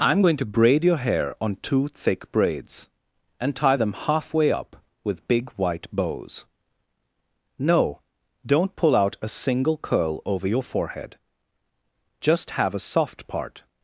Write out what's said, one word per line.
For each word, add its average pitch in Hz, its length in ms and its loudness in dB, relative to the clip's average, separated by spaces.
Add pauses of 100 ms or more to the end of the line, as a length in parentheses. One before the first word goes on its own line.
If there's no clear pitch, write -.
I'm 170 220 2
going 165 160 4
to 131 80 -4
braid 117 400 2
your 175 140 2
hair 85 420 -2
on 104 160 -2
two 139 320 0
thick - 420 -2
braids, 85 560 -2 (540)
and 135 140 -2
tie 139 200 2
them 117 220 0
halfway 156 580 0
up - 260 -4 (280)
with 98 240 -4
big 123 240 0
white 87 400 -2
bows 85 540 -4 (1080)
no, 131 440 0 (440)
don't 151 300 2
pull 147 220 4
out 98 260 2
a 107 60 -4
single 131 480 0
curl 82 500 -2
over 98 220 -2
your 117 140 0
forehead - 540 -6 (1080)
just - 280 2
have 98 220 0
a 101 40 -4
soft - 480 -2
part. - 380 -8 (180)